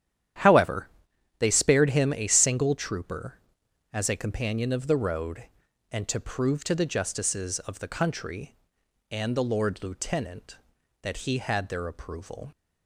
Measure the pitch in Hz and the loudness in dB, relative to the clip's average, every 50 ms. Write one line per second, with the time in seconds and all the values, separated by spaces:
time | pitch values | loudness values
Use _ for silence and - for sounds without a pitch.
0 | _ _ _ _ _ _ _ - - 196 185 123 90 - 69 - - - _ _ | _ _ _ _ _ _ _ 6 8 10 10 10 6 4 -4 -8 -10 -12 _ _
1 | _ _ _ _ _ _ _ _ 117 110 - - - - 139 139 151 143 123 147 | _ _ _ _ _ _ _ _ 0 2 2 4 6 6 6 6 6 4 4 2
2 | 135 135 143 - 110 104 - - - 131 127 123 139 139 - - - - 110 90 | 2 2 0 -2 -2 2 4 4 4 4 2 2 2 2 0 0 -2 -6 -6 -6
3 | 87 - 85 - - - - _ _ _ _ _ _ _ _ _ _ _ - 110 | -6 -8 -8 -8 -8 -10 -14 _ _ _ _ _ _ _ _ _ _ _ -6 -2
4 | 98 - 104 - - 107 - - 127 107 110 113 117 127 127 123 127 143 156 139 | 0 0 -2 0 -2 -4 -2 -2 -2 -2 0 0 0 0 -2 -2 2 2 2 2
5 | 110 90 82 80 82 82 82 - - - _ _ _ _ _ _ _ _ - 110 | 2 0 0 -2 -4 -6 -8 -10 -14 -20 _ _ _ _ _ _ _ _ -6 -4
6 | 101 - - 127 - - - - 127 131 143 147 - - 175 160 175 - - 104 | -4 -2 -4 -4 -6 -6 -2 0 2 2 2 0 0 -2 0 0 0 0 0 -2
7 | 92 - - - 98 - - 101 92 90 90 - - - 98 - - - - - | -2 -2 -4 -2 -2 -2 -2 -2 -4 -4 -6 -6 -6 -10 -10 -10 -10 -10 -2 0
8 | 170 170 - - - - 82 101 139 - _ _ _ _ _ _ _ _ _ _ | 0 0 0 -4 -8 -8 -8 -10 -12 -14 _ _ _ _ _ _ _ _ _ _
9 | _ _ 107 107 107 113 123 135 127 120 110 107 107 104 92 - - 95 92 _ | _ _ -6 -4 -2 0 0 0 0 2 2 2 2 0 -2 -4 -8 -8 -8 _
10 | - - - 160 110 87 90 101 - - - - _ _ _ _ _ _ _ _ | -4 -4 -2 -4 -4 -6 -10 -14 -16 -20 -20 -20 _ _ _ _ _ _ _ _
11 | - 101 90 - - - 131 131 - - 110 101 95 - 92 87 87 85 85 - | -8 -8 -8 -6 -4 -2 -2 -2 -2 -2 -2 -2 -2 -4 -6 -4 -4 -6 -8 -10
12 | - - 82 82 - - - - - 143 - _ _ _ _ _ _ | -12 -10 -10 -10 -10 -12 -12 -12 -12 -14 -16 _ _ _ _ _ _